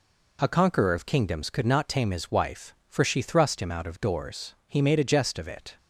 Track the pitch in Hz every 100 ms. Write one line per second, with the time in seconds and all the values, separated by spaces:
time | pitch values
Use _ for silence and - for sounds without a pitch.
0 | _ _ _ - 139 170 185 - 98 85
1 | - 147 95 80 73 - 110 139 - 139
2 | 110 90 - 101 78 - - _ _ -
3 | 139 - - 165 143 - 92 85 82 85
4 | 110 82 71 - - _ _ 143 143 151
5 | 131 147 117 - 82 - - -